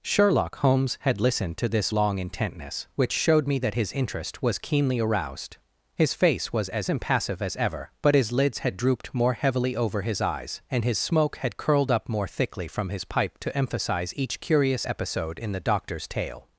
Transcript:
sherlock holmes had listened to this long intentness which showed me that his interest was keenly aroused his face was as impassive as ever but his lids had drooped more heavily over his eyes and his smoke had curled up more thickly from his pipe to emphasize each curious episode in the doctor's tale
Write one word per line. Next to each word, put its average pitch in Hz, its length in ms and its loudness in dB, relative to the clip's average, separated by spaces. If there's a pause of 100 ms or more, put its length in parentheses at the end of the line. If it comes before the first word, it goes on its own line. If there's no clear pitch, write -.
sherlock 156 540 2
holmes 135 440 2
had 110 200 0
listened 104 360 0
to 117 120 -2
this 104 240 0
long 104 280 2
intentness - 760 -6
which 127 160 0
showed 156 380 2
me 139 100 0
that 113 160 -2
his 117 180 -2
interest 120 520 -4
was 120 160 0
keenly 135 400 0
aroused 92 580 -2 (380)
his 156 180 2
face - 380 2
was 107 180 0
as 107 180 -2
impassive 123 540 0
as 95 140 -2
ever 82 340 -2 (140)
but 147 100 6
his 120 180 4
lids 135 280 0
had 113 180 -2
drooped 127 340 0
more 123 220 2
heavily 127 420 0
over 110 260 0
his 110 200 -2
eyes 76 480 -4
and 123 140 0
his 113 160 0
smoke 160 380 2
had - 200 -4
curled 143 320 2
up 117 180 2
more 104 200 0
thickly 104 400 -4
from 98 220 -4
his 98 140 -4
pipe - 360 -2
to - 180 -4
emphasize 104 580 -2
each 135 240 -4
curious 135 460 2
episode 87 560 -4
in 107 140 -4
the 95 80 -2
doctor's 98 480 0
tale 69 500 -6